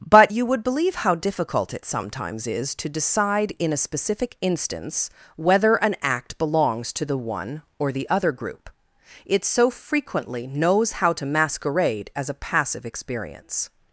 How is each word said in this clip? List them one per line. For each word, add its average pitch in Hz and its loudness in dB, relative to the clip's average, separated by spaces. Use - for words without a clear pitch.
But 208 10
you 233 0
would 233 0
believe 311 0
how 180 2
difficult 156 -2
it - -10
sometimes 110 -6
is 117 -4
to - -8
decide 202 -2
in 160 0
a 147 0
specific - -4
instance - -4
whether 196 4
an 208 0
act 127 -4
belongs 147 0
to - -4
the 139 -2
one 113 -6
or 143 0
the 131 -4
other 185 2
group. - -10
It 190 0
so 247 4
frequently 151 -4
knows 175 2
how 170 2
to 156 -6
masquerade 143 0
as 139 -4
a 143 -6
passive 135 -2
experience. - -8